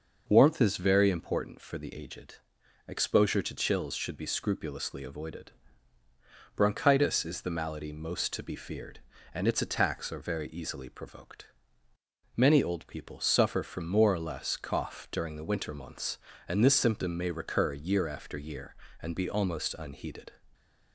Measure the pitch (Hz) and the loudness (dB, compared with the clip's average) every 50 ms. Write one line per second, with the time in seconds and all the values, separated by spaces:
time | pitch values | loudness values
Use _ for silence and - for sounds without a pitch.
0 | _ _ _ _ _ - 104 110 131 156 156 - 127 101 - - 90 98 95 101 | _ _ _ _ _ 8 10 10 10 10 8 4 4 4 4 2 4 4 6 6
1 | 101 101 90 82 - - 92 80 - - - - - - - 78 73 71 - 78 | 6 6 4 0 -2 -2 -2 -2 -2 -4 -12 -18 -12 -10 -8 -8 -8 -8 -8 -10
2 | 73 65 - - 78 - - - _ _ _ _ _ _ _ _ _ - 90 - | -10 -10 -12 -16 -16 -18 -20 -20 _ _ _ _ _ _ _ _ _ -12 -6 -4
3 | - - - 104 104 101 - 101 87 - 69 - - - 101 92 80 71 - - | -4 4 6 6 6 6 4 0 0 -2 -6 -4 -2 0 0 0 0 -4 -6 -6
4 | - - 78 69 76 - - - - 107 98 - - 76 69 69 - - - 69 | -6 -6 -6 -6 -6 -6 -6 -2 0 0 -2 0 -2 -8 -6 -6 -8 -8 -8 -8
5 | 67 64 - 73 78 80 - - - - - _ _ - _ _ _ _ _ _ | -10 -8 -8 -8 -8 -8 -8 -10 -14 -16 -20 _ _ -20 _ _ _ _ _ _
6 | _ _ _ _ _ _ - - - - _ - 104 104 107 - - 147 139 139 | _ _ _ _ _ _ -20 -20 -20 -16 _ 2 2 2 2 4 4 4 4 6
7 | - 82 - - - 82 85 - - 87 82 82 80 80 78 76 76 76 76 78 | 2 2 0 -2 -4 -4 -8 -6 -6 -4 -4 -2 -4 -4 -4 -6 -6 -8 -8 -6
8 | 78 80 90 - - - - - - - 76 - - - 78 71 - - - - | -6 -6 -4 -4 -4 -4 -4 -6 -6 -8 -8 -8 -8 -8 -8 -8 -8 -12 -14 -16
9 | - - _ - - - - 90 95 110 110 - - - - - 101 78 71 - | -20 -20 _ -20 -20 -10 -6 0 0 0 0 0 -4 -4 0 0 2 0 0 -6
10 | - - 82 76 73 - 85 80 76 - - 85 80 - - 71 65 - _ - | -8 -8 -8 -6 -4 -4 -4 -4 -4 -6 -6 -8 -8 -6 -8 -10 -10 -12 _ -12
11 | - - - 65 - _ - - - - _ _ _ _ _ _ _ _ _ _ | -14 -12 -12 -18 -18 _ -20 -20 -20 -20 _ _ _ _ _ _ _ _ _ _
12 | _ _ _ _ _ _ _ - 123 143 160 139 87 82 87 82 - - - 80 | _ _ _ _ _ _ _ 4 6 6 6 6 4 2 -2 -4 -8 -10 -10 -10
13 | - - 65 67 - - - - 110 95 - 95 82 - - 90 85 82 95 107 | -10 -10 -12 -4 -2 0 4 4 4 4 2 -4 -4 -4 -8 -6 -4 0 4 6
14 | 110 104 95 82 82 80 69 65 - - - - - - - 82 71 - - - | 6 6 4 2 -2 -4 -6 -6 -6 -8 -8 -8 -4 -2 -2 -2 -2 -4 -10 -16
15 | - - - 90 82 80 78 76 78 87 104 95 - - 76 71 67 64 - - | -14 -6 -4 -4 -4 -4 -6 -6 -2 -2 -2 -2 -2 -6 -8 -8 -10 -12 -10 -8
16 | - - - _ _ - - - - - 87 101 113 127 127 - - 117 110 - | -6 -8 -8 _ _ -20 -20 -20 -6 -2 2 6 6 6 6 6 4 2 2 2
17 | 95 87 85 85 90 90 82 80 - - - - 90 76 71 71 76 87 98 98 | -2 -2 -2 -2 -2 -2 -2 -4 -6 -2 0 0 0 0 -2 -4 -2 0 2 2
18 | 87 78 73 - - - - 71 71 78 73 65 - - - - - - - - | 2 0 -4 -8 -8 -8 -8 -8 -6 -6 -8 -8 -10 -12 -16 -18 -20 -18 -14 -8
19 | - 82 85 - 92 - - 107 101 92 85 78 - - - - 80 71 71 - | -6 -6 -4 -2 -4 -2 0 0 0 0 -2 -2 -4 -6 -6 -8 -10 -10 -10 -8
20 | - 78 73 - - - - - _ - _ _ _ _ _ _ _ _ | -10 -10 -10 -10 -16 -16 -20 -20 _ -20 _ _ _ _ _ _ _ _